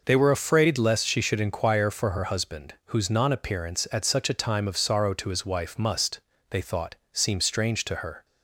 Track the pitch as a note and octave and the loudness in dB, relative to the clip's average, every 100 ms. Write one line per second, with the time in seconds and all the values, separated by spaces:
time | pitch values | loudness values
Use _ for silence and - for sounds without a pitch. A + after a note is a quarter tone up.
0 | - C3 C#3 C3+ - D#3 D#3+ C3 A2+ A2 | 4 4 6 2 4 6 6 4 2 2
1 | - A#2 - A2 G#2+ - A#2 G#2+ G#2 - | 0 0 0 0 0 0 2 4 2 0
2 | A2 F#2+ - F#2+ - D#2+ C#2 - _ A#2 | -2 -2 -2 -4 -4 -8 -14 -20 _ -2
3 | G2+ A2 C3+ C3+ - F#2+ E2+ F2+ - A2 | 0 2 2 0 -4 -6 -4 -6 -4 -2
4 | - C#3 - - - G#2+ G2+ F#2 - G#2 | 0 0 -2 -2 0 0 0 -2 0 2
5 | G#2 F#2+ G2+ F2+ G2 F#2 E2 - A2 F2+ | 0 -2 -4 -4 -2 -4 -4 -2 -2 0
6 | - - _ _ _ G2 - F2+ D#2+ - | -4 -6 _ _ _ -6 -2 -4 -4 -12
7 | _ - - F#2+ - - A2 A2 - E2+ | _ -4 -2 0 0 0 -2 -2 -4 -6
8 | E2+ - _ _ | -6 -12 _ _